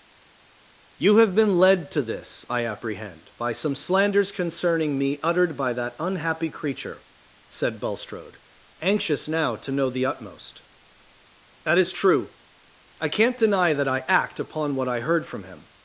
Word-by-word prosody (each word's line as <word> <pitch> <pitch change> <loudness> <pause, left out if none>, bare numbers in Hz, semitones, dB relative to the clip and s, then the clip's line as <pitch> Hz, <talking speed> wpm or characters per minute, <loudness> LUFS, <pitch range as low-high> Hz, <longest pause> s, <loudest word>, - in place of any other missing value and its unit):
"You 210 +2 +5
have 225 -4 +6
been 205 -3 +3
led 185 -4 +4
to 145 - +1
this, 115 - -4
I 120 -1 -1
apprehend, 105 -6 -8
by 120 0 -3
some 140 +2 +1
slanders 195 +5 +4
concerning 165 -4 0
me 140 +1 -2
uttered 170 -1 +1
by 130 -3 -1
that 120 0 -5
unhappy 165 -2 -3
creature," 140 -4 -7 0.5
said - - -2
Bulstrode, - - -7 0.4
anxious 175 -5 +2
now 160 0 -1
to 135 - -6
know 135 -1 0
the 130 +1 -2
utmost. - - -8 1.0
"That 165 +3 +3
is 185 0 +5
true. 195 - +2 0.7
I - - -3
can't 235 +4 +2
deny 195 -8 +3
that 140 -2 -1
I 130 0 -2
act - - +1
upon 150 -2 -4
what 130 -1 -2
I 120 -1 -2
heard 165 +6 -1
from 100 - -9
him." 90 -5 -18
155 Hz, 155 wpm, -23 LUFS, 130-185 Hz, 1.0 s, have